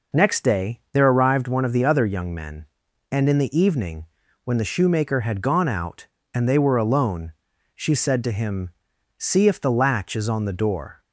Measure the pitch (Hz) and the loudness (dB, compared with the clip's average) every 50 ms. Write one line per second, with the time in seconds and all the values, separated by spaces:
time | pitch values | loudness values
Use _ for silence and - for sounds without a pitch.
0 | _ _ - 143 190 202 - - - 131 107 95 92 104 117 _ _ _ - 139 | _ _ 2 2 2 2 2 0 0 0 0 2 -2 -4 -8 _ _ _ 2 4
1 | 139 135 127 127 131 131 135 135 123 123 127 131 131 123 120 120 123 139 156 147 | 4 6 6 4 4 4 2 0 -2 -2 -2 -2 -2 0 0 2 2 2 2 2
2 | 117 104 98 92 90 87 85 82 78 76 76 78 76 _ _ _ _ _ _ _ | 2 0 0 -4 -4 -4 -6 -6 -8 -10 -12 -14 -16 _ _ _ _ _ _ _
3 | _ _ 127 139 135 143 143 143 139 - - 160 185 202 165 135 98 85 80 80 | _ _ -2 0 2 2 2 2 0 0 0 2 2 2 0 -2 -4 -4 -8 -10
4 | 80 _ _ _ _ _ _ _ _ 127 120 117 110 - - - 180 180 175 160 | -14 _ _ _ _ _ _ _ _ -4 -2 -2 -2 -2 -2 0 0 2 2 0
5 | 151 - 139 131 104 117 107 98 98 131 151 180 180 147 107 87 85 82 - - | 0 0 -2 -2 -2 -2 -4 -2 -2 0 0 0 0 0 -2 -4 -6 -6 -10 -14
6 | - _ _ _ _ _ - 123 120 123 135 147 143 139 127 120 110 110 127 143 | -20 _ _ _ _ _ -4 -2 0 2 2 2 2 2 2 2 2 2 2 0
7 | 135 107 90 82 82 80 - _ _ _ _ _ _ _ _ - - - 151 - | 0 0 -2 -6 -8 -12 -14 _ _ _ _ _ _ _ _ -8 -2 -2 -2 0
8 | - 143 131 123 117 123 104 101 117 107 98 95 92 87 _ _ _ _ _ _ | 0 -2 -2 0 -2 -4 -4 -2 -4 -4 -4 -4 -6 -8 _ _ _ _ _ _
9 | _ _ _ _ - - - 190 208 208 190 - - 135 120 117 131 139 127 104 | _ _ _ _ -8 0 2 4 4 4 2 2 -2 0 2 2 2 2 0 -2
10 | 92 - - 113 104 113 113 110 104 101 92 92 110 107 98 80 69 90 - _ | -4 -4 -6 -4 -2 -2 -2 -2 -2 -4 -2 -2 -2 -2 -2 -4 -6 -12 -16 _
11 | _ _ | _ _